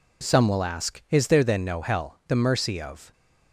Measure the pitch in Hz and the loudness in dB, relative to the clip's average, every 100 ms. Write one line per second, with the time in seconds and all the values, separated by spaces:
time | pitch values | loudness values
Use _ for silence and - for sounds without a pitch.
0 | _ _ - 135 113 98 90 85 - - | _ _ 2 4 4 2 -4 -6 -10 -10
1 | _ 151 127 156 117 101 92 85 - 98 | _ 0 4 2 4 0 -2 -6 -4 -4
2 | 78 _ _ 123 123 127 - 90 73 76 | -6 _ _ 0 0 0 -4 -6 -10 -14
3 | - _ _ _ _ | -20 _ _ _ _